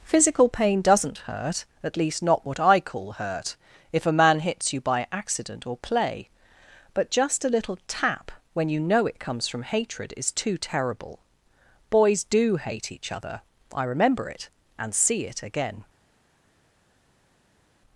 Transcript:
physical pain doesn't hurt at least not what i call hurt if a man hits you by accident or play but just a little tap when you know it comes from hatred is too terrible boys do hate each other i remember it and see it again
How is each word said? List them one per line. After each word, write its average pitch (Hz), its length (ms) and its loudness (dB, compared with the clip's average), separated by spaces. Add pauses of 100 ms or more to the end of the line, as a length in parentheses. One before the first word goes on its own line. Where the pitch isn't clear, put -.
physical 311 460 4
pain 202 320 2
doesn't - 480 4
hurt 117 360 -6 (180)
at 160 120 -6
least 160 280 -2
not 165 200 2
what 139 160 -6
i 185 200 8
call 104 340 -8
hurt 95 420 -8 (360)
if 160 160 0
a 160 100 2
man 160 220 6
hits - 340 -4
you 135 80 -4
by 123 300 0
accident 120 560 -8
or 123 100 -6
play 180 520 -4 (680)
but - 160 0
just - 340 0
a 262 60 0
little 220 360 0
tap - 460 -4 (220)
when 160 160 0
you 151 100 0
know 190 260 2
it - 140 -4
comes 120 280 -6
from 120 160 -8
hatred - 520 -6
is - 160 -4
too 196 260 -2
terrible 127 640 -6 (680)
boys 208 340 4
do 220 320 2
hate - 360 -8
each - 200 -12
other - 300 -10 (320)
i 131 100 -4
remember 151 460 0
it - 200 -14 (280)
and 110 180 -8
see 170 300 0
it - 180 -10
again 107 400 -6 (2000)